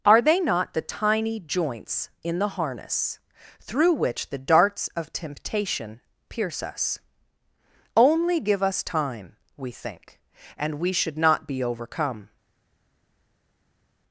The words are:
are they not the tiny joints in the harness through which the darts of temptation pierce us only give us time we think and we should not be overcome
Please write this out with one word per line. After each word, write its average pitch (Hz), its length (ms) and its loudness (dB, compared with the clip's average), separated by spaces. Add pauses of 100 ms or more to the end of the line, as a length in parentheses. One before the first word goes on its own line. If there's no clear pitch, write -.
are 220 180 8
they 311 180 4
not 254 340 0
the 160 80 0
tiny 220 580 -2
joints 151 680 -4 (140)
in 170 160 -2
the 196 180 -2
harness - 640 -4 (400)
through 320 340 2
which 151 360 -2
the 135 100 -6
darts 165 560 4
of 165 180 -6
temptation 147 880 -6 (260)
pierce - 360 -4
us - 360 -6 (960)
only 330 440 4
give 202 240 0
us 190 180 -2
time 123 540 -4 (220)
we 131 120 -6
think - 500 -12 (380)
and 147 220 -4
we 180 120 0
should 151 280 -2
not 160 260 4
be 131 180 -2
overcome 117 680 -4 (1800)